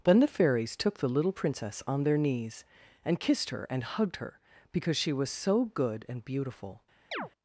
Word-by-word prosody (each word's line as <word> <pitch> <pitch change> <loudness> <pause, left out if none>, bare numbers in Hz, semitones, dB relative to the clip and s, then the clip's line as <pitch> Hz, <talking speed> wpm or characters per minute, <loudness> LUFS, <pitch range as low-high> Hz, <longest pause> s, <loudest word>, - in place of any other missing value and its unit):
Then 180 +5 +9
the 285 - +8
fairies 125 - +2
took 205 0 0
the 140 - 0
little 150 +9 +2
Princess 130 - -4
on 135 +2 0
their 150 0 +4
knees, 125 -6 -1 0.4
and 170 +2 +1
kissed 295 -1 +2
her - - -7
and 130 0 -2
hugged 210 - -1
her - - -10 0.3
because 170 -4 0
she 155 - +2
was 140 0 -1
so 210 +6 +2
good 125 - -2
and 120 -2 -9
beautiful. 130 -8 -6
140 Hz, 185 wpm, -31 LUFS, 125-180 Hz, 0.4 s, Then